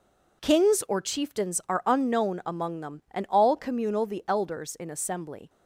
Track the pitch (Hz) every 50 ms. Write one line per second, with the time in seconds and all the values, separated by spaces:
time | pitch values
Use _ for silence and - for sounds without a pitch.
0 | _ _ _ _ _ _ _ _ - - 302 330 370 415 427 - - - 202 190
1 | - - - 285 285 277 _ 220 202 185 170 170 - - 185 180 - 220 254 277
2 | 269 240 233 233 220 196 180 180 - - 170 170 165 170 170 165 156 147 147 151
3 | _ _ - 196 196 - - 202 214 240 302 302 - 269 247 233 226 214 208 208
4 | 226 208 208 180 - - 196 208 196 165 165 143 151 - - - 170 165 156 -
5 | - - 180 175 165 151 135 - - - _ _ _